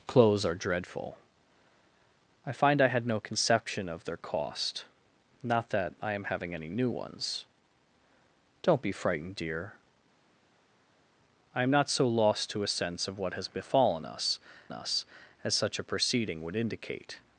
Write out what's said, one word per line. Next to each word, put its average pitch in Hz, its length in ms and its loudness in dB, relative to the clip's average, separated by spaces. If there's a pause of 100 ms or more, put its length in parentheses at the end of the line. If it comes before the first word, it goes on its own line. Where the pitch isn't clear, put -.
Clothes 104 380 8
are 85 100 0
dreadful! - 600 -4 (1300)
I 143 60 -6
find 143 300 6
I 135 60 10
had 123 180 2
no 110 140 0
conception - 680 0
of 82 180 -8
their 85 120 -4
cost. - 680 -6 (580)
Not 117 260 0
that 90 320 0
I 107 120 -2
am 101 120 -4
having 87 280 -4
any 80 160 -8
new 120 200 0
ones. - 560 -6 (1200)
Don't 160 180 4
be 98 100 -2
frightened, 90 440 -4
dear. 82 380 -6 (1800)
I 123 80 0
am 127 80 2
not 143 180 2
so - 180 2
lost 113 440 2
to 104 120 -4
a 101 40 -2
sense 87 400 -4
of 98 120 -10
what 90 140 -4
has 95 140 -8
befallen 95 580 0
us - 340 -4 (340)
us - 340 -6 (380)
as 110 120 0
such - 240 -2
a 95 40 -8
proceeding 98 580 -2
would 85 140 -6
indicate. - 640 -6 (200)